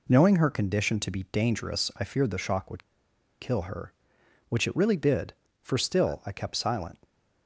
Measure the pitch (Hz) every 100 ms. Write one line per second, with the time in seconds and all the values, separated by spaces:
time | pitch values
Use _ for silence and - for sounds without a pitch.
0 | - 127 185 185 151 - 98 104 - 107
1 | - 95 92 104 117 110 92 85 - -
2 | 98 131 131 92 - 95 - 90 _ _
3 | _ _ _ _ - 117 87 90 - _
4 | _ _ _ _ _ 120 - - 214 185
5 | 143 110 - - _ _ - 131 - 185
6 | 120 73 - - 101 - 107 117 82 -
7 | _ _ _ _